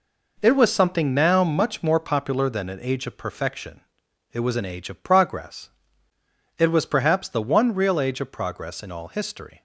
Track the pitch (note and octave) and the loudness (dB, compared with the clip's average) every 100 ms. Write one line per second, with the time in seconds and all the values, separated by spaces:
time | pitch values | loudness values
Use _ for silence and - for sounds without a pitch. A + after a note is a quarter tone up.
0 | _ _ _ _ G#3+ C4+ A#3+ - F3+ E3+ | _ _ _ _ 4 6 4 4 2 2
1 | C#3+ C3 D#3+ F#3 F3 D3+ A3 - D#3+ D#3+ | 0 2 4 4 2 2 -2 -2 0 0
2 | - D3 C#3 C3 C3+ A2 F#2 F#2+ B2+ C3 | 2 -2 0 -2 0 -2 -6 -6 -4 -4
3 | - - G#2+ - C3+ - - - _ _ | -4 -8 -10 -4 -6 -6 -16 -16 _ _
4 | _ _ _ A#2 A#2+ A#2 G2 F2+ - F#2 | _ _ _ -4 -2 -2 -4 -8 -10 -14
5 | - F#3 F3 E2 D#2+ - - _ _ _ | 2 4 4 -2 -10 -18 -20 _ _ _
6 | _ _ _ _ _ - E3 E3 - C#3 | _ _ _ _ _ -2 2 2 2 0
7 | C#3 F#3+ - A#2 A2 F3+ B3 F#3+ G3 F3 | 2 0 -2 -4 2 2 2 0 0 0
8 | C3+ B2 C3 - F#2+ F2 E2+ - G2 E2+ | -2 -4 -8 -4 -6 -6 -10 -10 -10 -10
9 | E2+ G#3 - - D2+ - | -8 -8 -8 -10 -16 -16